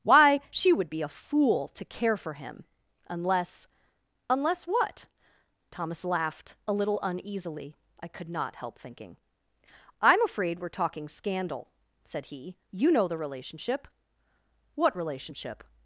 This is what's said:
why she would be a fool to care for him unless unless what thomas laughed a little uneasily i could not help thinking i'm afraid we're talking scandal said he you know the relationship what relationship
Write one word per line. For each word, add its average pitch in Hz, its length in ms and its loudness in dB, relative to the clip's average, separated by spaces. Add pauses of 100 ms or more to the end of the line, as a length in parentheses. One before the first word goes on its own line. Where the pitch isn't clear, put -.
why 285 460 8
she - 240 4
would 190 160 2
be 156 120 -4
a 147 60 -2
fool 214 600 2
to - 160 -8
care 226 320 0
for 160 160 -8
him 127 320 -12 (420)
unless 180 600 -2 (640)
unless 285 360 0
what - 420 -2 (640)
thomas 165 340 -6
laughed 160 520 -4 (120)
a 208 60 0
little 202 300 0
uneasily 175 720 -6 (240)
i - 80 -12
could 165 220 -12
not 165 260 -4
help - 240 -10
thinking 113 380 -16 (840)
i'm 294 220 6
afraid 175 360 -2
we're 175 100 -8
talking 160 380 -4
scandal 185 600 -6 (340)
said 143 240 -10
he 143 280 -14 (160)
you 233 200 2
know 226 160 4
the 165 100 -2
relationship 156 680 -6 (880)
what 311 200 2
relationship 139 680 -8 (220)